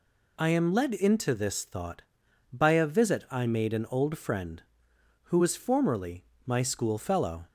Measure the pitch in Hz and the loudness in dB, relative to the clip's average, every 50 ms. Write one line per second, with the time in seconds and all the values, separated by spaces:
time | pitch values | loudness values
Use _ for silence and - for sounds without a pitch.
0 | _ _ _ _ _ _ _ - 160 160 165 170 170 170 180 233 285 285 214 - | _ _ _ _ _ _ _ -2 0 2 2 2 2 2 2 2 0 0 -2 0
1 | 185 202 220 214 - - 123 98 104 101 - - - _ - 95 87 85 85 - | 2 2 2 2 2 -2 -2 0 -2 -4 -4 -6 -10 _ -10 -8 -8 -8 -10 -14
2 | _ _ _ _ _ _ _ _ _ _ - 123 156 156 160 165 160 147 151 214 | _ _ _ _ _ _ _ _ _ _ -2 2 4 4 6 4 2 2 2 2
3 | 240 202 180 110 - _ 135 127 123 120 113 110 110 110 110 110 113 - 127 127 | 2 2 0 -2 -4 _ -4 -2 0 0 0 0 0 0 0 -2 -4 -4 -2 -2
4 | 139 151 156 - - - 113 98 90 82 82 85 _ _ _ _ _ _ _ _ | 0 -2 -2 -6 -4 -4 -4 -4 -4 -8 -12 -14 _ _ _ _ _ _ _ _
5 | _ _ _ _ _ _ 175 175 175 175 - - - - 254 285 277 180 120 101 | _ _ _ _ _ _ 2 2 2 2 0 -6 -2 0 2 2 2 2 0 -2
6 | 92 87 87 92 _ _ _ _ _ 123 123 123 127 127 - - 120 110 107 107 | -4 -8 -10 -12 _ _ _ _ _ -2 0 0 0 -2 -2 -2 -2 -2 -2 -2
7 | - - 190 185 131 85 82 82 85 _ | -2 -2 0 0 0 -2 -6 -8 -12 _